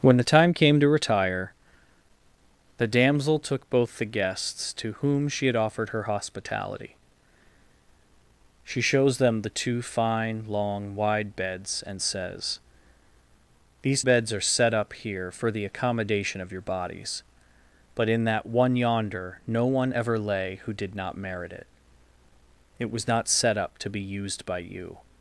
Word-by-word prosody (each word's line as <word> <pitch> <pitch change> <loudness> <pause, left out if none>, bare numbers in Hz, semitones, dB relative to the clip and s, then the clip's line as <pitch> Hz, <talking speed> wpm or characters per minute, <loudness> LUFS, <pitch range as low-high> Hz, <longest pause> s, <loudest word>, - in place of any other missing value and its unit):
When 130 -1 +9
the 125 - +4
time 160 +6 +7
came 150 -2 +7
to 145 - +6
retire, 95 -11 +2 1.3
the 120 - +2
damsel 140 +6 +4
took 140 -2 -5
both 120 -2 +1
the 115 - -1
guests 100 -3 -2
to 110 -2 -6
whom 145 0 +1
she 145 -1 -2
had 130 -2 +3
offered 110 -1 -1
her 110 -1 -5
hospitality; 100 -1 -6 1.7
she 125 - -4
shows 135 0 +4
them 115 -5 +3
the 110 - -6
two 120 -1 -2
fine, 115 -2 -1
long, 100 -1 -4
wide 105 0 -1
beds, 95 +1 -4
and 95 -2 -10
says: - - -2 1.3
"These 135 0 +3
beds 120 -3 +4
are 105 - -3
set 115 +4 +4
up 105 -1 -1
here 95 -4 -7
for 95 +6 -2
the 105 -2 -4
accommodation 105 -3 -1
of 90 0 -10
your 95 -1 -10
bodies; 90 -1 -6 0.7
but 115 -1 0
in 115 0 +2
that 110 -1 0
one 125 +2 +3
yonder 110 -7 -1
no 115 +1 +1
one 130 0 +1
ever 115 -1 0
lay 95 -2 -3
who 110 - -5
did 100 -1 -8
not 95 -2 -7
merit 90 -3 -8
it: 90 - -15 1.1
it 120 -2 -5
was 115 -1 -4
not 115 -1 +1
set - - +5
up - - -3
to - - -6
be 100 0 -6
used 100 0 -7
by 90 -1 -4
you." 85 - -13
110 Hz, 155 wpm, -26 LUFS, 100-125 Hz, 1.7 s, When